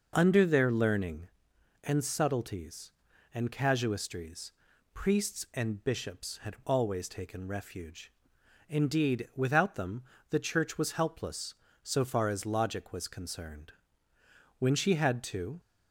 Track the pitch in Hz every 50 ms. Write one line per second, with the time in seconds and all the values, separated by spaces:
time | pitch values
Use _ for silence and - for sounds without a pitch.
0 | _ _ - 156 170 185 180 202 190 170 156 135 131 127 117 113 113 110 107 101
1 | 95 87 80 78 87 - _ _ _ _ _ _ _ _ _ _ - - 147 147
2 | 139 - - - 160 139 135 123 107 - 104 90 80 78 - - - - _ _
3 | _ _ _ _ _ _ - 117 120 117 - - 135 139 135 120 123 117 104 95
4 | - - - 90 82 80 82 - - - _ _ _ _ _ _ _ _ _ -
5 | - 196 202 208 202 - - - - _ - 131 117 113 107 101 _ 135 120 -
6 | - - 90 - - - - - - 107 98 - _ - 135 131 120 104 95 90
7 | 87 - - - 92 - - 92 92 92 101 101 - - - 95 85 76 82 -
8 | - - _ _ _ _ _ _ _ _ _ _ _ _ 147 151 147 135 - 160
9 | 151 139 127 117 - - _ 131 131 127 143 156 180 196 - - 95 90 101 123
10 | - - - - _ _ - 151 151 - - 165 156 156 - - 156 - - -
11 | 160 156 - - - 85 - - - - - _ _ _ _ _ _ - - 139
12 | 127 127 - 120 110 104 104 95 - 107 107 110 113 110 - 95 - - - 90
13 | - - - - 87 85 - - 82 80 76 76 78 - - _ _ _ _ _
14 | _ _ _ _ _ _ - - - _ _ _ 131 131 143 - - 202 185 147
15 | 160 135 123 120 - - - 95 87 98 147 175 _ _ _ _ _ _